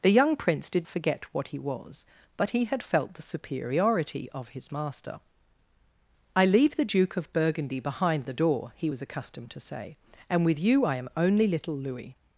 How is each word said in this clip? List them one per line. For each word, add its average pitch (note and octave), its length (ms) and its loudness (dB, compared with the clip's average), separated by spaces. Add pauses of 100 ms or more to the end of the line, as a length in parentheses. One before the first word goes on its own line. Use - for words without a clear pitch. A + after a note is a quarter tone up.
The F#3 80 4
young C4+ 260 4
prince D3+ 360 -2
did E3+ 160 -2
forget - 380 -4 (100)
what C#3+ 140 -4
he C#3+ 100 -8
was, C3+ 480 -8 (320)
but G3+ 120 0
he A#3+ 140 0
had A#3+ 180 -2
felt D#3 300 0
the - 100 -16
superiority D3+ 1080 -2
of C3 260 -10
his - 160 -12
master. D3 480 -8 (1120)
"I F#3+ 120 6
leave B3 300 6
the D4 80 2
Duke F#3 300 2
of - 200 -6
Burgundy D#3 460 0
behind D3 420 0
the C3 100 -8
door," B2+ 420 0
he D#3 140 -4
was C#3 160 -4
accustomed B2 480 -10
to - 80 -14
say, C3 380 -12 (340)
"and E3+ 140 4
with D#3+ 160 4
you B3 240 4
I D3+ 100 2
am B2+ 220 -6
only G3+ 320 4
little D#3+ 280 -2
Louis." C3 400 -8 (220)